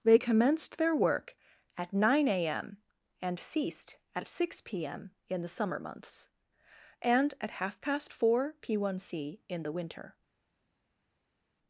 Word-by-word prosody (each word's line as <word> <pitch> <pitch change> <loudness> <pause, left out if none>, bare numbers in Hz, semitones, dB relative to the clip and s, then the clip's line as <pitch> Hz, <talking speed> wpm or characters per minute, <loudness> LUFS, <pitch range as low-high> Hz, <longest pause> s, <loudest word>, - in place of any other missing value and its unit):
They 225 0 +10
commenced 245 +8 +4
their 325 0 +3
work - - +1 0.4
at 175 +2 -7
nine 260 +8 +5
A 180 -5 +2
M 200 +6 -4 0.4
and 180 -1 -3
ceased 300 - -1 0.2
at - - -4
six 345 -1 +1
P 180 -7 -5
M 195 - -10 0.2
in 185 -1 -3
the 170 - -5
summer 185 +3 0
months, - - -6 0.7
and 260 +4 +4
at 215 - -6
half 190 +2 -4
past 290 0 -1
four 250 +7 +2
P 215 -2 -1
one 195 -2 -2
C. 165 0 -3
in 170 -3 -5
the 150 - -4
winter. 170 -1 -8
215 Hz, 150 wpm, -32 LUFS, 180-270 Hz, 0.7 s, They